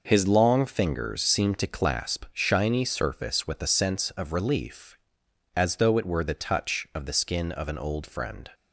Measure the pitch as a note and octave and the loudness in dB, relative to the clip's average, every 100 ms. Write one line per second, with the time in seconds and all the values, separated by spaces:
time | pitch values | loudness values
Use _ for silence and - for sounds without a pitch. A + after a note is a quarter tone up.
0 | - G#2 F#2+ G#2 A#2 B2+ C3+ - F2+ D2 | 4 4 6 6 6 4 2 0 0 0
1 | A1+ G#1+ - - G2+ G2 - - D#2+ A#1+ | -4 -2 0 2 2 0 -4 0 0 0
2 | - - - - - F#2+ G#2+ B2 B2 - | -6 -8 -8 -4 0 2 2 0 -2 0
3 | C#2 C2 - - - D2+ E2+ - F#2+ F#2+ | -2 -2 -4 -4 -4 -4 0 2 2 0
4 | - - D#2 E2+ G#2+ C#3 A1+ - - - | -4 -6 -4 -2 0 -2 -4 -12 -20 -20
5 | _ _ _ _ _ F2 F2+ - A2+ A2+ | _ _ _ _ _ 0 0 4 4 4
6 | F#2 E2+ D#2 D2+ - F#2 - - - D2+ | 2 0 0 -4 -2 -2 0 -6 -6 -8
7 | C#2 - - F2 E2+ - D2+ D2 D2 D2+ | -4 -4 0 -2 -2 -4 -6 -4 -2 -4
8 | - - - G#2+ B1 _ _ | -4 -8 -8 -8 -16 _ _